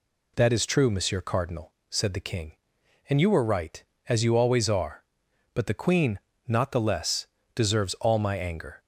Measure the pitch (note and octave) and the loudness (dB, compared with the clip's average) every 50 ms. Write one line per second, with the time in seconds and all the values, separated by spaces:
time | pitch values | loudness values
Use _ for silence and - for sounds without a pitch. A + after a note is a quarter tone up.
0 | _ _ _ _ _ _ _ - A#2+ A#2 A#2+ G#2 - - - D3 C#3 A#2+ G2+ F#2 | _ _ _ _ _ _ _ 2 4 4 4 2 0 0 2 2 2 2 2 0
1 | - - G#2 F#2 - - - F#2+ F2 E2+ F2+ D#2+ D#2+ - _ _ _ _ - - | -2 -2 -4 -4 -4 -2 -2 -2 -2 -4 -8 -10 -12 -16 _ _ _ _ -4 -4
2 | - G#2 F2+ G2 - - - F2+ D#2+ D#2 - _ _ _ _ _ _ _ _ _ | -2 -2 -4 -6 -8 -6 -8 -8 -8 -10 -16 _ _ _ _ _ _ _ _ _
3 | _ - C#3 C#3+ E3 G#3+ G#3 D#3 A#2+ A2 G#2 F2+ E2 D#2 - - _ _ _ _ | _ 0 2 2 4 4 4 2 2 2 0 0 -2 -6 -12 -20 _ _ _ _
4 | _ - B2 A2 A2+ A#2 A#2 A#2 A#2+ B2 B2+ B2 G#2+ A2+ G#2 F#2 E2 D2+ - - | _ 0 0 2 4 4 4 4 4 4 2 2 2 0 0 -2 -2 -4 -8 -16
5 | _ _ _ _ _ _ _ _ _ _ _ B2 A#2 - G#2+ - - F3+ F3+ F3+ | _ _ _ _ _ _ _ _ _ _ _ -4 -4 -4 -6 -2 0 2 2 2
6 | D#3 A#2+ G2+ - _ _ _ _ _ - A2+ A2+ C3+ - - B2 A2 G#2+ F#2+ D#2+ | 2 0 0 -4 _ _ _ _ _ -2 0 0 0 0 -2 0 0 0 -2 -2
7 | - - - - - _ _ _ _ _ _ - A2+ G2 G#2+ A2 G2+ F#2 - - | -2 -4 -6 -6 -6 _ _ _ _ _ _ -2 0 0 2 0 -2 -2 -6 -2
8 | - A2+ A2+ G#2+ G#2 G2+ G2 F#2 F2+ F2 E2 D#2 D#2 C2+ - - _ | 0 0 2 2 0 -2 -2 -4 -4 -6 -6 -8 -10 -14 -16 -18 _